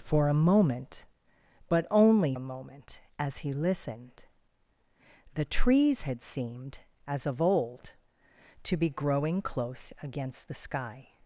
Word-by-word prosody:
For 150 -2 +2
a 145 - +3
moment, 155 -5 +3 0.6
but 170 0 +3
only 210 -9 +6
a 130 - -5
moment, 130 +2 -12 0.2
as 145 -2 -4
he 145 -3 -5
listened, 135 -7 -4 1.1
the 150 -1 -1
trees 270 - +3
had 130 -4 -6
seemed, 125 +1 -7 0.3
as 140 -1 -5
of 140 +2 -2
old, 165 -10 0 0.7
to 180 - -1
be 165 0 +1
growing 150 +5 -1
"close 125 +1 -6
against 135 -2 -8
the - - -10
sky." 130 -1 -6
145 Hz, 130 wpm, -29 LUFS, 130-170 Hz, 1.1 s, only